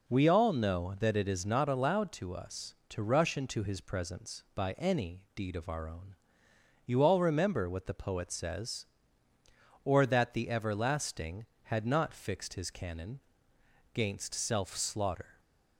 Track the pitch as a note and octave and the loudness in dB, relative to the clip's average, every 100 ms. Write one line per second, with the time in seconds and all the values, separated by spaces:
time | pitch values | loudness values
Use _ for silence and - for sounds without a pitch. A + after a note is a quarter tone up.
0 | _ B2 D3+ F#3+ A#3 C#3+ G#2 F2+ F2 G2 | _ 4 8 8 6 4 2 2 -2 0
1 | A2 G#2 G2 F#2+ F#2+ A#2+ D3 C3 C3+ G3+ | 2 2 2 0 0 2 2 2 2 2
2 | G3+ - F#2 F2 - - - _ _ - | -2 -6 -8 -8 -10 -12 -12 _ _ -6
3 | G#2 C#3 E3 - C3+ A#2 G2+ F#2+ - F#2+ | 2 4 4 0 -4 -2 -2 -4 -4 -4
4 | F2 F2+ - - _ - F#2+ - F3+ F3+ | -4 -8 -12 -16 _ -4 -4 -2 0 0
5 | F2 F2+ _ - F#2 F2 E2+ D#2+ D#2+ E2 | -2 -10 _ -8 -4 -4 -4 -6 -6 -10
6 | F#2+ F#2+ _ _ _ _ _ _ - B2 | -14 -20 _ _ _ _ _ _ -2 4
7 | D3+ F#3 F3 D3+ G3+ C#3+ F2 F#2 - - | 6 6 4 4 2 0 -2 -4 -6 -6
8 | - F2+ F2 - E2+ F2 A#2 - - _ | -4 -4 -4 -6 -4 -4 -6 -10 -12 _
9 | _ _ _ _ _ _ _ - C#3 C#3 | _ _ _ _ _ _ _ -8 4 4
10 | C3+ B2 A#2+ A#2 A#2 A#2 G#2+ G2+ A#2 D3 | 6 4 4 -2 -2 -2 0 0 0 0
11 | - - D#2+ F#2+ A2+ _ - A2+ A2 D3+ | -4 -6 -8 -8 -14 _ -4 -2 2 0
12 | D#3 - - F#2+ - - F2 - F2+ E2 | 0 -6 -6 -6 -6 -8 -8 -8 -8 -8
13 | E2+ C#3 _ _ _ _ _ _ _ - | -8 -12 _ _ _ _ _ _ _ -2
14 | G#2 G2 - - - G#2+ F#2+ - - A2 | -2 -2 -8 -6 -2 -2 -2 -4 -4 0
15 | G2+ E2+ - - _ _ _ | -2 -2 -10 -18 _ _ _